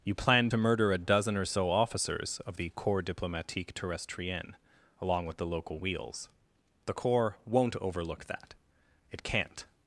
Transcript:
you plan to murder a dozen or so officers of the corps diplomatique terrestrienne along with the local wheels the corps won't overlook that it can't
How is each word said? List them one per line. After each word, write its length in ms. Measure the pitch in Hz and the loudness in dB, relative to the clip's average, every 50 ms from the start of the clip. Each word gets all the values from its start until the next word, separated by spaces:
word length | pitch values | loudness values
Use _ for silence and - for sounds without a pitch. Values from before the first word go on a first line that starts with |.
| _ | _
you 120 | 101 98 | -2 -4
plan 340 | - - - 123 123 120 117 | 0 4 6 6 6 6 4
to 80 | 117 | 4
murder 340 | 113 110 113 117 110 110 101 | 4 4 4 4 4 4 4
a 60 | 95 | 4
dozen 400 | 90 87 90 101 104 98 110 104 | 2 4 4 4 4 4 2 0
or 80 | 98 95 | 0 -2
so 240 | - - 101 92 87 | 0 0 0 2 4
officers 720 | 87 104 117 - - 98 - - 82 - - - - - - | 4 4 4 2 0 -4 -2 -2 -2 -4 -4 -6 -8 -8 -10
of 120 | - 85 | -10 -6
the 120 | - 87 82 | -6 -8 -6
corps 300 | _ - - 107 101 95 | _ -2 0 2 2 2
diplomatique 720 | 90 95 87 - 92 87 85 82 82 - - 98 87 - - | 0 -2 -4 -4 -4 -4 -4 -4 -6 -6 -6 -6 -8 -6 -8
terrestrienne 800 | - - 90 85 82 - - - - 90 90 92 85 - - - _ _ _ _ _ _ _ _ _ | -8 -6 -4 -6 -6 -8 -12 -10 -6 -6 -4 -4 -6 -8 -10 -16 _ _ _ _ _ _ _ _ _
along 240 | 98 92 90 87 85 | 0 0 0 0 0
with 120 | 82 80 | -4 -4
the 80 | - 87 | -4 -2
local 340 | 85 85 82 - - 80 | -2 -2 -4 -4 -6 -8
wheels 520 | 78 92 95 90 76 - 58 - - - - _ _ _ _ _ _ _ _ _ _ _ | -4 -2 -2 -2 -4 -6 -8 -10 -12 -14 -16 _ _ _ _ _ _ _ _ _ _ _
the 80 | - - | -6 -6
corps 440 | - - 127 123 120 113 107 101 - _ | 0 2 2 4 4 4 2 -2 -6 _
won't 300 | 110 110 123 127 120 107 | 2 4 4 4 4 0
overlook 500 | - 95 95 87 90 85 82 78 - - | -2 -4 -2 -2 -2 -4 -4 -6 -8 -8
that 300 | - - - - _ - _ _ _ _ _ _ _ _ _ _ _ | -10 -10 -10 -10 _ -20 _ _ _ _ _ _ _ _ _ _ _
it 100 | - - | -16 -10
can't 460 | _ - - 107 - - - - - _ _ _ _ | _ 0 0 0 0 -2 -8 -18 -18 _ _ _ _